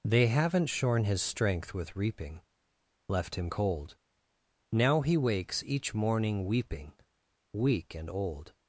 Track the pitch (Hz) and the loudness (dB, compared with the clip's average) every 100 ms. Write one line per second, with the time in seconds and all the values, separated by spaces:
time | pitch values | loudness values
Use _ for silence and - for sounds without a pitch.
0 | 110 117 117 131 165 180 156 - 127 117 | 4 4 4 4 2 2 0 0 2 4
1 | 101 98 - - 107 87 - 98 80 95 | 2 0 -2 0 2 2 -4 -6 -6 -2
2 | 107 - 76 80 _ _ _ _ _ _ | -4 -4 -10 -10 _ _ _ _ _ _
3 | - 92 87 - 87 - 101 80 76 - | -2 -2 -2 -4 -4 0 0 0 -6 -16
4 | _ _ _ _ _ _ _ 113 127 156 | _ _ _ _ _ _ _ 2 4 4
5 | 139 165 127 101 90 - - 139 - 107 | 2 2 2 0 -2 -8 -4 -4 -2 0
6 | 107 113 110 101 95 120 - 78 73 - | 2 2 0 0 0 0 0 -8 -10 -18
7 | _ _ _ _ _ 104 131 107 - 78 | _ _ _ _ _ -2 0 0 -2 -10
8 | 80 92 95 73 - _ | -6 -4 -4 -4 -12 _